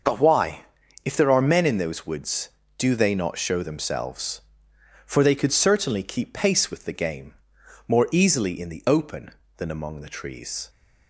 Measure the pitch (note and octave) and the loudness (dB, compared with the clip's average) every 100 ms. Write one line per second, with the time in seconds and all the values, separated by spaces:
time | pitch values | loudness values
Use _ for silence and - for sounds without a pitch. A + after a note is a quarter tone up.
0 | - A#2 D3+ C#3+ E2 D#2 - _ _ - | 0 4 4 6 2 -6 -20 _ _ -10
1 | C#3 - C#3 C3 C3+ E3+ E3+ G#2+ E2 E2 | -4 2 4 6 6 4 2 0 -2 -4
2 | - D#2 - - - _ _ - B2+ A#2 | -6 -6 -6 -8 -8 _ _ -2 -2 2
3 | G#2 G2 F2 - - F2+ D#2+ D2+ - B1+ | 2 2 -2 -4 -4 -2 -4 -8 -6 -6
4 | B1+ - - - _ _ _ _ _ - | -6 -8 -12 -12 _ _ _ _ _ -20
5 | _ D3+ C#3+ C#3 C#3 - G3 G3+ - G#2 | _ 4 4 4 0 2 2 2 0 -4
6 | F#2 - A2+ - G3+ F#3+ - - - - | -4 -6 -6 -2 0 2 -2 -6 -10 -4
7 | E2 C#2+ C#2+ - _ _ - - - A2+ | -6 -6 -14 -20 _ _ -20 -20 0 2
8 | A#2+ E3+ F#3+ C#3+ G2 E2 F2 D#2 - D#3 | 4 4 2 2 -2 -4 -10 -4 2 2
9 | D#3 C#2+ A1+ - _ _ E2+ D#2 D2+ D2+ | 0 -14 -14 -20 _ _ -6 -6 -8 -10
10 | D2 - C#2+ B1 A#1 - - _ _ _ | -14 -12 -12 -12 -12 -12 -14 _ _ _